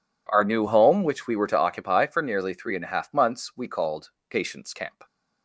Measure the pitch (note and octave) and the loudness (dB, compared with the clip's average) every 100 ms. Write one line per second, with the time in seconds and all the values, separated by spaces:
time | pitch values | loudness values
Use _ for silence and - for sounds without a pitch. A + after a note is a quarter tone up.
0 | _ _ - G#2 G#2 A2+ G#2 A2 A#2 G3 | _ _ 0 2 2 0 4 6 6 6
1 | E3 C3+ - G#2+ G2+ D#2 E2+ - G2 F#2+ | 0 -4 -4 -2 0 2 0 -2 0 0
2 | C#3+ E3+ C#3+ G2+ F#2+ F2+ - F#2 E2+ F2+ | 2 -2 -2 -2 -4 -6 -6 -6 -4 -6
3 | - C#3+ A#2 A#2+ - - A#2+ - E2 D#2 | -2 0 0 0 -14 -12 -8 -4 -4 -4
4 | - _ _ A2+ F2 - - - E2 _ | -12 _ _ -4 -4 -10 -16 -12 -12 _
5 | - _ _ _ | -20 _ _ _